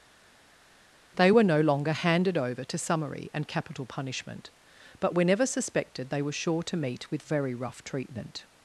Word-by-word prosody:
They 185 +1 +8
were 230 +3 +9
no 155 -7 +5
longer 150 +1 +2
handed 170 +2 +3
over 125 -2 -3
to 170 +6 -6
summary 155 -3 -3
and 150 -1 -3
capital 165 -3 -6
punishment, 130 -1 -8 0.5
but - - 0
whenever 180 +7 +4
suspected 255 - -3
they 145 -1 -1
were 145 +1 -3
sure 165 +3 -1
to 175 - -5
meet 130 -7 -5
with 155 -3 -5
very 140 -5 -2
rough 120 0 -9
treatment. 135 -3 -9
155 Hz, 160 wpm, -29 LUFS, 140-175 Hz, 0.5 s, were